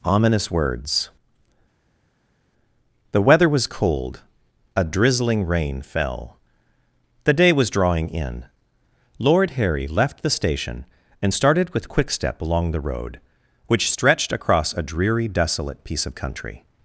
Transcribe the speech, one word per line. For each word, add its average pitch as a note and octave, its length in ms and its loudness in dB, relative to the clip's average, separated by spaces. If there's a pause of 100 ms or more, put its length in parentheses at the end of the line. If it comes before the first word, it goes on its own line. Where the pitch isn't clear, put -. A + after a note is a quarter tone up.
Ominous G#2 460 2
words. C#2 640 -2 (2000)
The G#2 80 2
weather D3+ 300 6
was C#3+ 180 0
cold; C2+ 540 -2 (520)
a F#2 120 0
drizzling A2+ 600 0
rain D2 360 -2
fell; B1 560 -6 (880)
the - 80 4
day F3 180 6
was C3+ 180 2
drawing F2 400 2
in. B1+ 360 -6 (760)
Lord E3 300 2 (100)
Harry D2+ 260 0
left F#2 380 -2
the D#3 80 -2
station, C#2 560 -4 (380)
and G2 100 0
started D#3+ 420 2
with A#2 140 -4
quick - 240 -2
step - 300 -4
along E2 320 0
the D2 140 -4
road, A#1+ 340 -8 (480)
which - 240 2
stretched - 420 2
across F2+ 400 0
a F2 100 -4
dreary G2+ 460 0
desolate D#2+ 560 -2
piece - 220 -6
of C#2+ 80 -10
country. - 500 -10 (200)